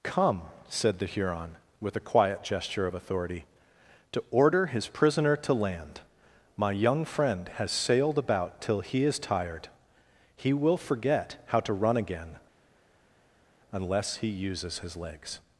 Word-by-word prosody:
"Come," 95 - +2 0.3
said 105 -5 +1
the 100 - -1
Huron 85 -3 -4 0.2
with - - -5
a - - -5
quiet - - +4
gesture 95 - -2
of 90 - -3
authority, 90 -1 -5 0.7
to - - -3
order 155 +9 +6
his 115 - -3
prisoner 150 -1 +4
to 145 -1 0
land, 90 - -3 0.6
"my 100 -1 +1
young 120 +10 +3
friend 120 - 0
has - - -2
sailed 145 +5 +3
about 90 - 0
till 110 -3 0
he 130 +7 0
is 145 -1 +2
tired; 85 - -4 0.7
he 135 - +1
will 155 +5 +3
forget 145 -2 -1
how 115 - +3
to 110 - -3
run 110 +4 +2
again, 85 -8 -5 1.3
unless 95 +1 -1
he 110 - -3
uses 95 -4 -5
his 85 0 -11
legs." 80 -3 -10
105 Hz, 145 wpm, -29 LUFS, 90-140 Hz, 1.3 s, order